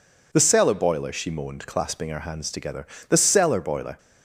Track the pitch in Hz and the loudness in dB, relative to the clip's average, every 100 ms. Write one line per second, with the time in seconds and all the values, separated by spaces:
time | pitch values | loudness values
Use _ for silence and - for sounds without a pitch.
0 | _ _ _ 160 - 220 175 95 87 78 | _ _ _ 2 4 6 4 4 0 0
1 | 69 - 92 80 69 71 - - 78 - | -4 -6 -6 -6 -6 -10 -6 -4 -4 -6
2 | 80 78 78 80 76 - 78 69 71 - | -6 -6 -8 -8 -8 -8 -8 -10 -12 -18
3 | - 165 - 208 170 104 78 71 62 64 | 0 2 4 4 4 0 -2 -4 -6 -14
4 | _ _ | _ _